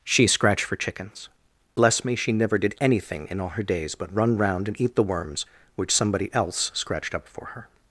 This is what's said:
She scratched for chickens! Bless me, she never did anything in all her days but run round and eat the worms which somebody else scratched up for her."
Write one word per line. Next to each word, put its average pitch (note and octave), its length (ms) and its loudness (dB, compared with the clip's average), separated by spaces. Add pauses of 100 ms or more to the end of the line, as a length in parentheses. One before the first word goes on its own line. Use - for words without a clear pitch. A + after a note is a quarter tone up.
She - 240 4
scratched - 380 2
for - 100 -6
chickens! - 540 -10 (460)
Bless A2+ 280 4
me, B2 120 -2
she - 160 2
never A2 260 2
did G2+ 240 0
anything G2 480 0
in F#2+ 100 -4
all F#2 100 -4
her G#2 140 -4
days E2+ 320 -2
but F2+ 180 -10
run A2 240 4
round G2 300 2
and G#2+ 120 -6
eat - 160 0
the A#2 80 4
worms E2+ 420 -4 (300)
which F#2 180 -2
somebody G2 400 2
else F2+ 400 -2
scratched - 420 -6
up D#2+ 120 -6
for - 260 -16
her." - 160 -16 (200)